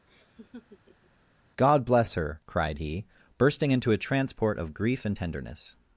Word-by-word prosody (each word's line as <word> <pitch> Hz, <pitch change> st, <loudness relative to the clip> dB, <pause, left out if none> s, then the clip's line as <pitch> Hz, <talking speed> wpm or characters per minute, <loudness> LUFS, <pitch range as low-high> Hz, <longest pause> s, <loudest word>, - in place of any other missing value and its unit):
God 135 Hz, 0 st, +5 dB
bless 120 Hz, -2 st, +4 dB
her!" 80 Hz, -2 st, -5 dB
cried 75 Hz, -4 st, -3 dB
he, 80 Hz, +7 st, -7 dB, 0.3 s
bursting 145 Hz, +3 st, +3 dB
into 125 Hz, -3 st, +2 dB
a 105 Hz, -, +4 dB
transport 130 Hz, -5 st, -1 dB
of 80 Hz, -3 st, -8 dB
grief 115 Hz, -, -2 dB
and 100 Hz, -1 st, -3 dB
tenderness. 80 Hz, -8 st, -9 dB
110 Hz, 130 wpm, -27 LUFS, 80-130 Hz, 0.3 s, God